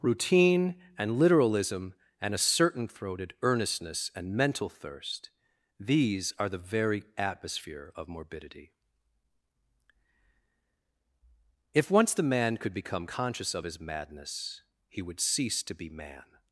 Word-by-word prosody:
Routine 180 +7 +4 0.2
and 110 +4 -2
literalism 105 - +4 0.3
and 105 0 -3
a - - -2
certain 165 -9 +4
throated 95 -4 -9
earnestness 125 -4 0
and 90 +3 -8
mental 140 +3 +1
thirst, 70 -1 -10 0.5
these 100 - +1
are 105 -1 0
the 95 - -7
very 105 +3 -1
atmosphere 100 -2 -6
of - - -11
morbidity. 80 -2 -15 3.0
If 155 +4 +3
once 220 +2 +7
the - - 0
man 120 -5 +1
could 110 -2 -6
become 95 -3 -6
conscious 125 +6 -3
of - - -6
his 85 -1 -9
madness, 75 -2 -8 0.3
he - - -9
would 90 0 -11
cease - - +2
to - - -9
be 80 - -12
man. 75 -4 -15
105 Hz, 125 wpm, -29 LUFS, 90-125 Hz, 3.0 s, once